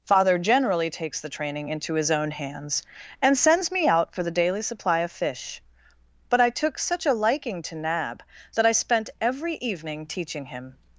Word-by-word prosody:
Father 190 Hz, -2 st, +5 dB
generally 195 Hz, -5 st, +3 dB
takes 160 Hz, -1 st, -6 dB
the 155 Hz, -, -9 dB
training 145 Hz, 0 st, -6 dB
into 155 Hz, +1 st, -4 dB
his 155 Hz, -1 st, +1 dB
own 150 Hz, -1 st, +1 dB
hands 145 Hz, 0 st, -4 dB, 0.4 s
and 275 Hz, 0 st, +5 dB
sends 330 Hz, +6 st, +5 dB
me 370 Hz, -3 st, +2 dB
out 165 Hz, 0 st, +3 dB
for 180 Hz, -, -2 dB
the 170 Hz, -1 st, -4 dB
daily 180 Hz, +5 st, +1 dB
supply 190 Hz, -8 st, 0 dB
of 170 Hz, 0 st, -3 dB
fish; -, -, -5 dB, 0.7 s
but 245 Hz, 0 st, +4 dB
I 240 Hz, -, +6 dB
took 305 Hz, +6 st, -2 dB
such 350 Hz, -1 st, -1 dB
a 280 Hz, -, +4 dB
liking 225 Hz, -, -1 dB
to 165 Hz, -, -9 dB
Nab 160 Hz, +1 st, -3 dB, 0.3 s
that 225 Hz, -, +3 dB
I 225 Hz, -, +7 dB
spent 225 Hz, 0 st, +2 dB
every 280 Hz, +8 st, -1 dB
evening 155 Hz, -9 st, -6 dB
teaching 155 Hz, -3 st, -6 dB
him. 130 Hz, 0 st, -12 dB
175 Hz, 185 wpm, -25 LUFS, 155-240 Hz, 0.7 s, I